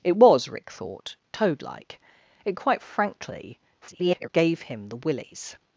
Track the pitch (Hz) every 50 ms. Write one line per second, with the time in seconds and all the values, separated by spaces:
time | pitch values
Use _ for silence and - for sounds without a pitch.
0 | - 185 180 208 247 240 165 123 - 131 113 - _ - - - 92 92 95 -
1 | _ - - _ _ _ - - 220 185 151 - - 64 65 - - _ - _
2 | _ _ _ _ _ _ _ _ _ 214 185 - - 277 233 - - - - -
3 | 208 208 - _ - - - - - 98 113 _ _ _ _ _ - - - -
4 | 180 175 175 - - - - 165 165 165 165 - - - 131 110 101 101 110 120
5 | 131 160 147 117 - - - - - - - - _ _ _